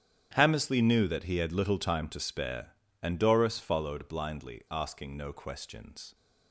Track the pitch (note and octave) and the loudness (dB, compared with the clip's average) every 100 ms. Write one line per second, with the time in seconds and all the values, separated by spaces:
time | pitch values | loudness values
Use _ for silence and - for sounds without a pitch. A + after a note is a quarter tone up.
0 | _ _ _ - D3+ D3+ - B2+ A2+ A#2 | _ _ _ 4 4 4 2 4 6 6
1 | F#2 D#2+ E2+ F2 E2 F2+ G2 F#2+ - E2 | 4 0 -2 -2 0 0 0 0 0 -2
2 | D2+ D2 - - C2 B1 - _ _ _ | -4 -8 -8 -4 -4 -6 -10 _ _ _
3 | F2 F2 G#2+ A2+ A2+ - - D#2+ D2+ D2 | -6 2 6 6 4 0 -2 -2 0 -6
4 | C#2 D#2 D2+ D2+ B1+ A#1 _ D#2+ D2+ - | -8 -6 -6 -6 -10 -16 _ -6 -6 -8
5 | C#2+ C#2+ C#2+ C#2+ - C#2 - A1 - - | -12 -8 -10 -10 -12 -12 -14 -16 -18 -18
6 | - _ _ _ _ | -20 _ _ _ _